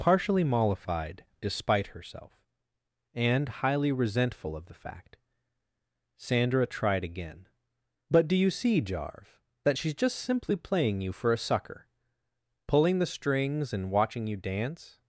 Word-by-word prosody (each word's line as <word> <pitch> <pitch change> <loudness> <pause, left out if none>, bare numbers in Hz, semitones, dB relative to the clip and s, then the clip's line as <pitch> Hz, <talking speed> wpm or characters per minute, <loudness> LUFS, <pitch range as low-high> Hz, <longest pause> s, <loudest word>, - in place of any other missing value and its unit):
Partially 190 +1 +4
mollified 100 - -1 0.2
despite 100 -2 0
herself, - - -17 0.7
and 120 +4 +2
highly 145 +1 0
resentful 120 - -1
of 80 +2 -12
the - - -20
fact, - - -16 1.0
Sandra 125 +1 +2
tried 100 -5 -1
again. 85 0 -10 0.6
"But 165 -1 +6
do 185 - +2
you 190 +1 +4
see, 215 0 +2
Jarve, 95 -4 -8 0.2
that 145 -2 +3
she's 155 +2 -2
just 250 - 0
simply 250 -4 -1
playing 155 - -1
you 95 -1 -4
for 115 +4 +1
a - - 0
sucker? - - -3 0.8
Pulling 165 +6 +4
the 180 - +3
strings 140 -2 -2
and 95 -1 -4
watching 110 +2 +1
you 105 -2 -4
dance?" 105 - -6
125 Hz, 135 wpm, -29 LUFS, 100-155 Hz, 1.0 s, But